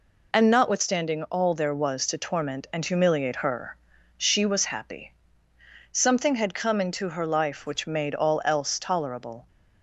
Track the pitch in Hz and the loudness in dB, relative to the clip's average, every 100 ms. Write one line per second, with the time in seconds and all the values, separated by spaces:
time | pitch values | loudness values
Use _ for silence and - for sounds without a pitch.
0 | _ _ _ 220 226 233 247 196 - 180 | _ _ _ 4 6 6 4 0 0 -2
1 | 160 156 156 180 180 160 147 143 147 131 | -2 -4 -4 0 0 2 0 0 -2 -2
2 | - 156 - 175 147 135 - 170 160 180 | -4 -6 -4 -2 -2 -6 -6 -6 -2 2
3 | 180 156 131 120 143 120 - - _ - | 4 4 0 -2 -2 -4 -8 -16 _ -20
4 | _ _ - 208 208 196 - 113 - 90 | _ _ 0 2 2 0 -2 -6 -10 -16
5 | - _ _ _ _ _ - - - - | -16 _ _ _ _ _ -20 -20 -8 0
6 | 254 254 302 247 202 - 226 214 180 - | 2 4 2 0 -2 -2 0 0 0 -2
7 | 196 160 165 156 156 139 - 147 - 156 | -6 -4 0 2 0 -4 -8 -6 -4 -4
8 | 147 - 156 156 - 151 139 - - 180 | -2 0 2 2 2 0 0 -6 -2 -2
9 | 143 123 120 117 - _ _ _ | -2 -8 -10 -14 -18 _ _ _